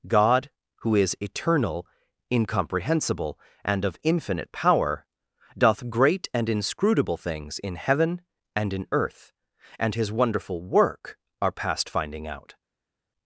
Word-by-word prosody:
God 120 +5 +5 0.3
who 110 -2 +2
is 95 -3 +4
eternal 100 - 0 0.5
incomprehensible, 110 - 0 0.3
and 100 -1 0
of 95 -4 -2
infinite 155 - 0
power, - - +2 0.5
doth 110 +2 +4
great 135 +11 +3
and 120 -2 0
inscrutable 110 - +1
things 75 -3 -6
in 100 -3 -6
heaven 165 - +1 0.3
and 105 -2 -1
in 95 -1 -5
earth, - - -2 0.4
and 115 -1 0
His 110 -3 -1
wonderful 110 -7 0
work 90 - +2 0.2
are - - +2
past - - -2
finding 75 0 -4
out. 75 - -11
105 Hz, 120 wpm, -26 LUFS, 95-125 Hz, 0.5 s, God